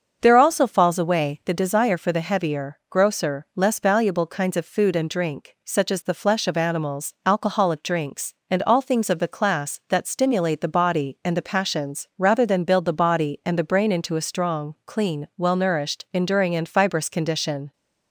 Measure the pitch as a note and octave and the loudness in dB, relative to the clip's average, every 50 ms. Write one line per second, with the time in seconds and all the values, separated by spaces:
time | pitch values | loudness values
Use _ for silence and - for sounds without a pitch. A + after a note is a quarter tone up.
0 | _ _ _ _ - A#3 A#3+ A#3+ C4+ D#4+ E4 - C#4 A3+ - G3+ F3 F3 E3+ F#3 | _ _ _ _ 6 8 8 8 8 6 4 2 0 2 4 4 4 4 2 0
1 | E3+ D#3+ F3+ E3 D3+ C#3+ D3 - _ - F3 E3+ F#3+ F3+ G#3+ G#3 A#3+ B3 F#3 E3 | -2 0 0 0 0 -2 -4 -6 _ -6 -2 -2 -2 0 2 2 2 2 0 -2
2 | - F3 E3 E3 E3 E3+ G3+ F#3 F3 D#3 D3 C#3 C#3 C#3 D3 _ _ _ - F#3 | -2 -2 -2 -2 -2 -2 -2 -2 -2 -2 -4 -4 -6 -8 -12 _ _ _ 2 2
3 | G3 G#3+ G#3 - - D3+ C#3+ C#3 - _ _ F#3 F#3 G#3+ A3 - - G3 G3 A3+ | 2 2 2 -2 -4 -4 -4 -6 -10 _ _ 0 0 0 0 0 0 2 2 4
4 | A3+ G3+ E3+ F3 E3+ - - - F#3 F#3 - F3+ D#3+ - - - G#3 G3 E3 E3+ | 2 0 0 0 -4 -4 -2 -2 -2 -2 -2 -2 -6 -4 -2 0 2 2 2 0
5 | D#3+ D#3 - F3+ F3+ D#3+ C#3+ - _ - _ _ _ - - G#3 F#3+ - G3 F3+ | -2 -2 -2 -4 -4 -4 -4 -8 _ -20 _ _ _ -4 -2 -2 0 0 -4 -4
6 | - - F3 - - G3+ G#3+ A3+ - F#3 D#3 E3 E3 E3+ E3 D#3+ D3+ D3 C#3 C#3+ | -4 -6 -6 -2 0 0 0 0 -2 -2 -2 -2 -2 -2 -2 -2 -4 -4 -6 -8
7 | - - _ _ _ F#3+ G3 G#3+ - G#3 - - G3 F3 D#3+ D3 - - F3 E3+ | -10 -12 _ _ _ 0 0 2 0 -4 0 2 0 0 0 -4 -4 -4 -2 -2
8 | D3+ C#3 - - - - _ _ _ _ F#3 F3+ - - A#3 C4 - - C4 A#3 | -2 -6 -8 -10 -12 -12 _ _ _ _ -2 0 2 2 2 2 2 0 0 0
9 | A3 - F3+ E3 E3+ D#3+ - - G#3+ G3+ F3+ D3 C#3+ - - - _ _ F#3+ F3+ | 2 0 0 -2 -2 -6 -2 -2 -2 0 0 -2 -4 -8 -10 -14 _ _ -2 -2
10 | - - - - C4 C4+ B3+ F#3+ E3+ E3 D#3 - - D#3+ - F3 F3 F3 E3+ D#3 | -2 -4 -2 0 0 0 2 0 0 0 -2 -2 -4 -2 0 2 2 2 0 0
11 | C#3 C#3 B2+ _ _ F3+ E3+ F3+ - - - F#3+ F#3+ - - D#3+ C#3+ C#3 C#3 - | -2 -4 -8 _ _ -2 -2 -2 -4 -2 -4 -4 -4 -2 -4 -4 -4 -6 -8 -12
12 | - _ _ - F#3 F#3+ A3+ B3+ B3 G3+ G3 F3+ F3 D3+ F#3 F#3 E3 F3 D#3 D#3 | -14 _ _ 0 2 2 4 4 2 2 2 0 2 2 2 2 2 0 0 2
13 | E3+ E3+ E3+ D#3+ D#3 D3 C#3+ _ _ F3 F3 E3+ D#3+ - F#3 G3 G#3+ A3 F#3+ E3+ | 2 2 2 0 0 -2 -4 _ _ -2 0 0 0 0 0 2 2 2 0 0
14 | E3 - E3 D#3+ D#3+ - - - F3+ F3 E3 D3+ D3 D3+ D#3 _ _ - - A3 | -2 -4 -6 -4 -4 -6 -4 -4 -2 -2 -2 -4 -6 -10 -12 _ _ -8 -4 -2
15 | G#3+ F#3+ D#3 D3 C#3+ - _ - F3 F3 F#3 F#3 F#3 F#3+ F3 D3+ C#3+ C#3+ - _ | -2 -2 -2 -6 -8 -12 _ -4 -2 0 0 2 2 0 0 -2 -2 -4 -8 _
16 | - _ - F#3 F3+ F3 G3 G3+ F#3+ F3 F3 E3 E3 - - G3 G3 G3+ - D#3+ | -12 _ -2 -2 0 0 2 0 2 0 0 -2 -4 0 2 2 2 2 0 -4
17 | D3+ - - F3+ D#3+ D#3+ D#3+ - - D#3+ D3 C#3 C#3 D3 _ _ _ _ _ _ | -4 -4 -4 -4 -2 -2 -2 -4 -4 -4 -4 -6 -8 -12 _ _ _ _ _ _
18 | _ _ | _ _